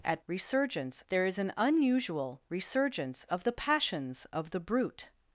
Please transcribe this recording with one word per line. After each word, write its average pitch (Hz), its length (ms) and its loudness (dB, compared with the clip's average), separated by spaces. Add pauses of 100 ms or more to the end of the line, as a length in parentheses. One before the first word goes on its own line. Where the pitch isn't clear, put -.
At 165 220 -2
resurgence 185 840 -2
there 185 180 2
is 185 100 0
an 196 200 -2
unusual 247 920 2
resurgence 185 760 -2
of 180 180 -2
the 240 100 2
passions 180 760 0
of 160 260 -4
the 185 80 -2
brute. 208 500 -2 (240)